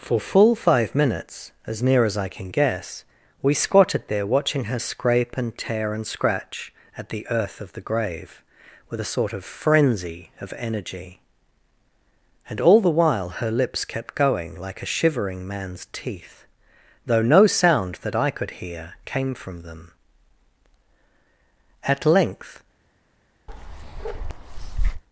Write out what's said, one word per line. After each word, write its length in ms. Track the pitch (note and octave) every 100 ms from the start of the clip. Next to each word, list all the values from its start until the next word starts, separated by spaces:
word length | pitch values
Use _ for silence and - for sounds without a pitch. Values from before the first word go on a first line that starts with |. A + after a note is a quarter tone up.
For 180 | - A#2
full 360 | - F#3+ A3
five 400 | A3+ - C3 A2
minutes, 560 | C#3 C#3+ F2 - - - _ -
as 160 | G#2+
near 220 | B2+ C3
as 120 | A2 G2
I 100 | F#2+
can 220 | - F#2+
guess, 560 | A2+ C#3+ F#2+ - - _ _ _ _
we 120 | C#3
squatted 540 | D3 - G3 F#3 C3+ -
there 180 | G#2 G2+
watching 380 | C3 - C#3
her 160 | G2+ A#2+
scrape 560 | - - B2 A#2+ A#2+ -
and 200 | A#2 -
tear 360 | - A2 G#2+
and 160 | G#2+ A2
scratch 640 | - A#2 G2+ - - - _ _ -
at 140 | G#2
the 180 | G#2+ -
earth 300 | A#2 G2+ -
of 140 | G2
the 80 | -
grave, 600 | - A2+ G#2+ E2+ F2+ - _ _ - - _
with 140 | A2
a 140 | G2+
sort 180 | - G#2+
of 120 | G2+
frenzy 840 | - - D3+ D#3 C#3 G#2 F2+ E2+ - -
of 140 | G#2+ -
energy; 640 | A2+ A2 F#2 F#2 F#2 F#2 _ _ _ _ _ _ _ _ _ _ _ _ -
and 120 | A2
all 200 | C#3 A3
the 80 | F#3+
while 400 | D#3 E3 A2 F#2
her 220 | - A#2
lips 340 | A#2 B2+ -
kept 300 | - A2+ -
going 400 | - C#3 G#2 E2
like 280 | E2+ F#2+ -
a 100 | -
shivering 560 | - E3 C#3+ G2 F#2 F#2
man's 400 | G2+ F#2+ F2+ -
teeth, 560 | - C3+ F#2 - - _ _ _ _ _ _
though 180 | - A2+
no 260 | A2+ D#3+ G#3+
sound 480 | - F3+ C3+ F#2 E2
that 120 | A2
I 160 | A2 C#3+
could 320 | - G2 -
hear 320 | F2+ E2+ F2+ -
came 300 | - C#3 C3+
from 280 | B2+ - F2
them. 280 | E2 E2 E2+ _ _ _ _ _ _ _ _ _ _ _ _ _ _ _ _ _ _ _
"At 240 | - C#3 D3+
length 560 | F#3 A#2+ - - - _ _ _ _ _ _ _ _ - - - - - - A4+ - - - - - - - - - _